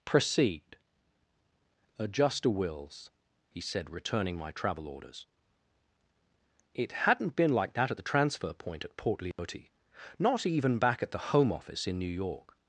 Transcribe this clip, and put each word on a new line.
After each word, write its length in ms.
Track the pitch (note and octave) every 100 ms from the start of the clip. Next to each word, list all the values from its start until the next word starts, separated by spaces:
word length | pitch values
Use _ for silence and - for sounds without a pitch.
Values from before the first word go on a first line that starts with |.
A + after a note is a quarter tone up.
"Proceed, 580 | - D3 - - B2 D#2+ _ - _ _ _ _ _ _ _ _ _ _ _ -
Adjuster 520 | G#2+ G2+ C#3+ - B2+
Wills," 600 | G2 F2+ D2 D2 - - _ _ _ _
he 120 | F2
said, 280 | - G2+ D#2
returning 480 | E2 - A2+ F#2 F2
my 140 | D#2
travel 360 | - G2+ E2 D#2
orders. 380 | C#2 - - - _ _ _ _ _ _ _ _ _ _ _ _ _ _
It 180 | - A#2
hadn't 440 | - - B3 G3
been 180 | - E3
like 200 | A#2+ F#2+
that 180 | - B2
at 60 | A2+
the 60 |
transfer 500 | - C#3+ D3 - E2+
point 320 | - - D#2+
at 120 | - -
Port 240 | A#2 G#2
Lyautey 500 | F2+ - E2+ - - _ _ - - -
not 280 | G3+ B3 F#3+
even 320 | D#3+ C3 A#2
back 240 | A#2+ B2
at 80 | -
the 80 | -
Home 340 | - D3 C3+
Office 340 | D#2+ - - -
in 120 | F#2
New 100 | F2+
York. 480 | F2+ F#2+ D2 - _